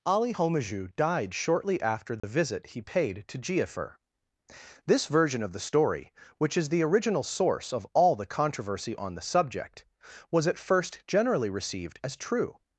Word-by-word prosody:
Ali 220 +6 +2
Homajou 130 - -1
died 155 - 0
shortly 175 +3 +1
after 110 +2 -2
the 105 -1 -10
visit 165 +1 0
he 120 - -10
paid 105 -2 -2
to 135 - -10
Giafer." 180 +9 -3 0.9
This 270 - +4
version 145 -7 +3
of 100 - -5
the 100 - -10
story, 150 +9 +1 0.2
which 155 +1 +1
is 165 -5 +1
the 170 -1 +3
original 210 +7 +3
source - - 0
of - - -3
all 175 -4 +7
the - - -9
controversy 115 -8 -2
on 95 -3 -8
the - - -11
subject, 160 - -1 0.5
was 165 0 +3
at - - +2
first 185 -2 0
generally 205 - +2
received 90 -4 -6
as - - -6
true. - - -3
150 Hz, 165 wpm, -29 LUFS, 105-175 Hz, 0.9 s, all